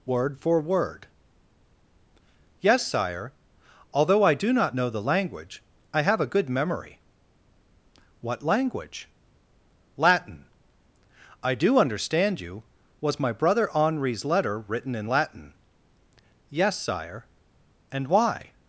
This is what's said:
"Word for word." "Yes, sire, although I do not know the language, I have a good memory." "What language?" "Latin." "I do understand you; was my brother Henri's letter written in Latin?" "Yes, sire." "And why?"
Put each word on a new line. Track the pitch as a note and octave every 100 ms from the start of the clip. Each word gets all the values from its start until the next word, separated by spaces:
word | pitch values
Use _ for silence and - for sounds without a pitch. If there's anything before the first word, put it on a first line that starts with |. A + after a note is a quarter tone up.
"Word | - B2 C3+ C3+
for | E3 E3
word." | D3+ F#3 G2+ D#2+ - _ _ _ _ _ _ _ _ _ _ _ _ _ _ _
"Yes, | F#3+ B3 -
sire, | B2 F#2 F2 A#2+ _ _ _ _ - -
although | C#3 D3+ G3+
I | G3
do | D3 G#3
not | B3+ D#3+
know | B2+ B2
the | A2
language, | A2 F3+ F#3+ E2+ D#2+ - _ _ _
I | D3+
have | D3+ G#3+
a | C3
good | G3+ D3
memory." | B2+ D#3+ A#2 - - _ _ _ _ _ _ _ _ _ _ _ _
"What | A#2 A#2+
language?" | D3 G#3 C4 G#2+ D#2 - - _ _ _ _ _ _ _ _
"Latin." | - D#3+ F3+ - D#2 - _ _ _ _ _ _ _ - -
"I | B2+
do | B2 F3 C4+
understand | D3+ G#2 - D#3+ G3+ E3+
you; | F2 G2 - _ _ _
was | D3 C#3+
my | C3
brother | G#2+ D#3+ G#3+ G#3+
Henri's | D3+ D#3 D#3 C3+ G#2+
letter | C#3 F3+ G#2+ G#2+
written | G2+ A#2 C3
in | A#2 G#2+
Latin?" | C3+ D3+ - D2+ _ _ _ _ _ _ _ _ _ _
"Yes, | C#3+ G3 -
sire." | - F2+ E2 G#2 - _ _ _ _ _ _
"And | C#3 C3+
why?" | F#3+ A3+ - - _